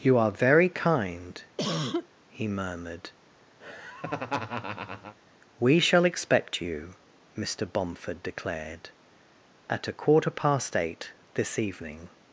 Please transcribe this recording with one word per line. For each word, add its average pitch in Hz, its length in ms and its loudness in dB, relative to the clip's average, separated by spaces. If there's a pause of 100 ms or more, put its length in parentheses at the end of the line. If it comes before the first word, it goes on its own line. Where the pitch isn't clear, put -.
"You 131 140 6
are 110 140 4
very 143 360 6
kind," 95 720 0 (880)
he - 180 -6
murmured. 90 680 -6 (2500)
"We 139 220 6
shall 175 240 6
expect - 560 0
you," 82 340 -6 (400)
Mister 107 300 -6
Bomford 90 580 -6
declared, 82 680 -8 (760)
"at - 200 -4
a 107 60 -4
quarter 156 360 4
past 143 480 0
eight 82 360 -2 (200)
this - 240 -2
evening." 87 540 -6 (220)